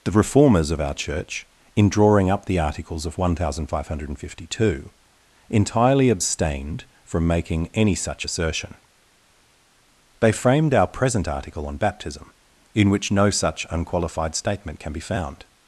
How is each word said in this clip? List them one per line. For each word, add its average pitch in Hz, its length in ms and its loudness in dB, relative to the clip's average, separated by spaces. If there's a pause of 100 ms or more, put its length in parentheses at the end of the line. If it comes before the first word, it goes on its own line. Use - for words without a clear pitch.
The - 80 -4
Reformers 101 600 4
of 78 100 -2
our 71 140 -4
Church, - 500 -8 (300)
in 104 120 4
drawing 104 440 4
up 101 140 -4
the 92 120 -2
Articles 78 480 -4
of 85 140 -6
one 90 160 2
thousand 80 320 -4
five 76 200 -6
hundred 73 300 -8
fifty - 400 -12
two, 104 320 -2 (580)
entirely 127 640 2
abstained 78 760 -4 (200)
from 85 220 0
making 85 480 0
any 107 180 2
such - 320 -6
assertion. - 520 -6 (1500)
They 113 100 6
framed 139 420 2
our 95 140 6
present 123 400 -2
Article 73 400 -8
on 73 120 -8
baptism, - 520 -6 (420)
in 101 180 4
which 101 200 0
no 101 180 4
such - 420 -2
unqualified 82 680 -4
statement 90 420 -6
can 76 140 -10
be 82 80 -8
found. 85 460 -8 (220)